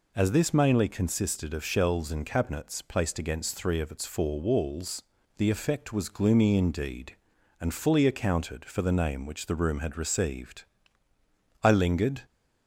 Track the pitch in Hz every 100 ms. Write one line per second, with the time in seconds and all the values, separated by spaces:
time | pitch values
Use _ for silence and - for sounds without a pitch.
0 | _ - 95 131 165 147 143 123 101 -
1 | 87 - 98 - 78 78 - 101 87 87
2 | 78 80 76 127 - 73 - - - 104
3 | 85 - 80 80 78 - 92 82 76 -
4 | - - 78 76 90 127 71 73 92 -
5 | _ _ _ - 104 104 - 147 - 107
6 | 87 - 101 113 107 101 90 76 69 62
7 | 64 - _ _ _ _ 85 - 151 156
8 | 139 127 104 85 - - - - 92 90
9 | 80 67 69 76 - 80 82 73 80 -
10 | 76 - 80 64 62 - - _ _ _
11 | _ _ _ _ _ _ 110 104 87 87
12 | 117 139 - _ _ _